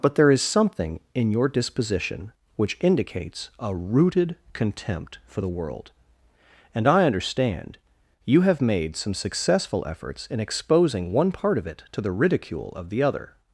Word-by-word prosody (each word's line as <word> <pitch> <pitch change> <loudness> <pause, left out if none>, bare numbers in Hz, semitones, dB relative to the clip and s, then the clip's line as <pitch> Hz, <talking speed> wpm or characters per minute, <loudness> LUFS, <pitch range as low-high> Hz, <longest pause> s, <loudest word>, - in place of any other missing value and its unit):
But 140 - +3
there 150 -2 +8
is 135 -2 +5
something 120 - +1
in 115 -4 +1
your 120 +5 +3
disposition 110 -6 -3 0.2
which 105 -1 -1
indicates 180 -1 0
a 100 -3 -5
rooted 170 - +2 0.2
contempt 105 - -5
for 105 - -7
the 95 - -3
world, 85 -3 -8 0.8
and - - +1
I - - +7
understand 130 -4 -1 0.5
you 170 - +6
have 185 -7 +3
made 85 -10 0
some 100 +4 -3
successful - - 0
efforts - - -10
in - - -5
exposing 110 - +2
one 155 - +3
part 205 +1 0
of - - -5
it 80 -2 -11
to - - -5
the - - -2
ridicule - - -1
of 90 -2 -11
the 120 +6 -1
other. 140 -2 -1
115 Hz, 160 wpm, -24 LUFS, 95-155 Hz, 0.8 s, there